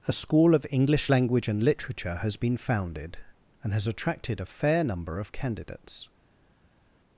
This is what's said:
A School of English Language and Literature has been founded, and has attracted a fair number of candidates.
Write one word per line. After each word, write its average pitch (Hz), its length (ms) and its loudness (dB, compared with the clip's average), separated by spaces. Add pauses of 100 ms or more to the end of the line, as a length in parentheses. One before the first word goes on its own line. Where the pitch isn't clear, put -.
A 131 60 2
School 160 420 4
of 143 160 0
English 139 400 4
Language 127 400 4
and 107 120 0
Literature 110 640 0
has 107 140 0
been 120 200 0
founded, 85 640 -4 (460)
and 101 100 -2
has 107 140 0
attracted 113 520 -4
a 113 60 -6
fair 156 380 0
number 87 340 -4
of 107 140 -8
candidates. - 760 -6 (1120)